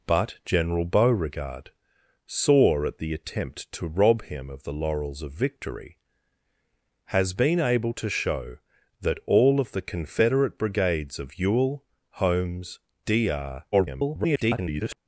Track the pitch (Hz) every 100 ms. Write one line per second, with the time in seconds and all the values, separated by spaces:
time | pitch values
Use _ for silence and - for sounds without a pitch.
0 | - 85 110 - - 90 82 85 87 101
1 | 120 113 78 76 69 65 - _ _ _
2 | _ _ _ - - 143 107 73 73 -
3 | 80 78 - - 73 - - - 82 82
4 | 104 117 - 69 67 69 - 73 78 76
5 | 73 71 76 73 139 _ - 57 - _
6 | _ _ _ _ _ _ _ _ _ _
7 | _ 95 95 95 135 175 131 123 117 117
8 | 107 - - 71 62 62 _ _ _ _
9 | 85 78 - 104 135 139 127 98 - 87
10 | 78 - 113 135 135 - 107 101 92 82
11 | 71 - 67 - 92 117 131 139 _ _
12 | _ - 92 90 90 90 90 - _ _
13 | - 110 107 73 69 67 - 101 85 67
14 | 101 78 135 151 110 117 87 76 120 -